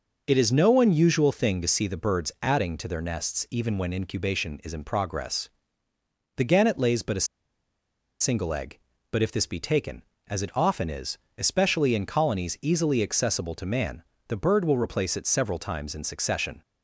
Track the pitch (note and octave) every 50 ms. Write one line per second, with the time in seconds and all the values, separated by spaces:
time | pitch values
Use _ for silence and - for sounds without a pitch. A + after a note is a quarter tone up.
0 | _ _ _ _ _ - C#3 C3 B2 G2+ B2 C#3+ E3+ A3 B3+ C4 B3 G#3+ E3+ D3
1 | E3 E3+ - E3 D3+ C#3+ - - C#3 A2 F#2+ F2+ E2+ E2+ - - G#2+ F#2+ F#2 D#2+
2 | - G#2+ F#2+ F2+ D#2+ - - _ - B2+ C#3 C#3+ G2 F2 D#2+ D2+ - D#2+ F2 D#2+
3 | E2 E2+ E2 D#2 - - - - - _ - A#2+ A2+ A2+ G#2 F#2+ F#2 F2 F2+ F#2+
4 | F#2+ - - F#2 F2 G2 G2 - - E2+ D2 C#2 - E2 E2 D#2 D2 - - G#2
5 | G2 E2 D#2+ D2 C2 - - - - - _ _ _ _ _ _ _ _ _ _
6 | _ _ _ _ _ _ _ - B2+ A#2 E3 G3 G#3+ A#3 - - B2+ A#2+ A#2+ A2+
7 | - - G#2 F#2+ - - _ _ _ _ _ _ _ _ _ _ _ _ _ _
8 | _ _ _ _ - - B2 G#2 F#2+ E2 D#2 D2 C2 C2+ - _ _ _ _ _
9 | _ _ - A2+ A2 G#2+ - A2+ - - F#2+ E2+ - - D3+ D3 - - B1 A#1+
10 | _ _ _ _ _ - G#2 F#2+ G2 - - B2 D#3 F#3+ F#3+ - F#2 E2 D2 C2+
11 | C2+ - - _ _ _ _ - - - - F3+ G3 F#3 - E3 D3 C3 A#2 G#2
12 | F#2+ - - D3+ D#3+ D3 A2 F#2 F2+ E2+ - - - D3 F3 D#3 E3 D3+ C#3 A#2
13 | G#2 F#2+ - - - A2 - - F2+ E2+ E2 - F#2 F#2 A2+ C3 A2 C#2+ B1 C#2+
14 | - _ _ _ _ - A#2 G2+ - E3+ G3+ G#3+ F3+ D#3 C#3+ B2 A2+ - - -
15 | F#2+ F2+ - G2 - - - C#3 B2+ G#2 F2+ E2 - - F2 D2+ D2 D2+ D#2 D#2
16 | D2+ - D2+ - - - G2 E2 - - B1 - _ _ _ _